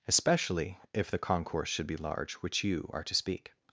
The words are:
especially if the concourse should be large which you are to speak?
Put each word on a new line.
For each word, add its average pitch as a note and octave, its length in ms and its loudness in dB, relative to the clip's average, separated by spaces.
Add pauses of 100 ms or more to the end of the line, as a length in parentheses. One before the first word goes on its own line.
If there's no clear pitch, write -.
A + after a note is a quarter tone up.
especially G2+ 720 2 (140)
if G#2 180 0
the G2 60 0
concourse E2+ 520 0
should D#2+ 180 -2
be E2 80 -2
large - 400 -4
which - 280 -4
you F#2 280 0
are D#2 120 -4
to - 100 -6
speak? - 400 -2 (200)